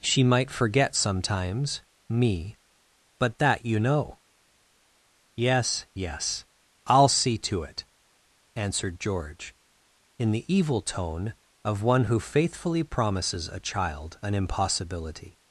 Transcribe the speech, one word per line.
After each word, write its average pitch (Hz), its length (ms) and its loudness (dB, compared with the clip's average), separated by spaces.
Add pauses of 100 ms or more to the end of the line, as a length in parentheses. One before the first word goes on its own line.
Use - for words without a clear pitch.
She - 220 2
might 123 280 4
forget 127 440 2
sometimes 98 840 -2 (280)
me, 110 480 0 (640)
but 123 180 0
that, 135 280 4
you 113 140 2
know." 135 380 2 (1160)
"Yes, 123 580 0
yes, - 520 -6 (420)
I'll 135 220 8
see - 300 0
to 85 260 -4
it," - 200 -16 (680)
answered 98 440 -4
George, 82 560 -6 (640)
in 113 120 2
the 110 220 -2
evil 151 280 2
tone 90 540 -6 (300)
of 104 180 0
one 123 220 4
who 110 160 2
faithfully 165 640 -2
promises 95 680 -2
a 98 100 -10
child 82 640 -6
an 104 140 -2
impossibility. 90 1040 -4 (120)